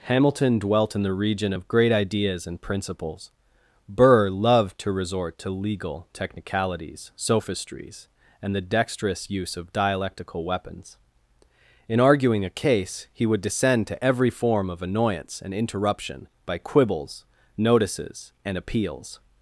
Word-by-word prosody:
Hamilton 130 -1 +4
dwelt 105 +1 +1
in 100 - 0
the 95 -1 -1
region 105 0 -1
of 95 -1 -7
great 115 0 +5
ideas 100 -4 0
and 85 +1 -10
principles; 95 -5 -7 0.5
Burr 110 -1 +7
loved 105 0 +3
to 100 - -3
resort 90 -3 -4
to 95 - -7
legal 95 0 -6
technicalities, 90 -5 -6
sophistries, - - -3 0.3
and 100 0 -3
the 100 - -2
dexterous 105 -1 -2
use 90 -3 -5
of 90 +1 -13
dialectical 95 -4 -2
weapons. 90 0 -7 0.9
In 115 - +1
arguing 130 -7 +5
a - - -6
case - - -1
he 115 - -1
would 110 -3 +1
descend 110 +1 +2
to - - -8
every 130 -1 +3
form 110 -6 0
of 90 +1 -10
annoyance 100 +1 -2
and 95 0 -8
interruption, 105 -2 -3 0.2
by - - -4
quibbles, - - +1 0.3
notices, 105 - +1
and 100 - -4
appeals. 100 +2 -5
100 Hz, 135 wpm, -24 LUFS, 95-115 Hz, 0.9 s, Burr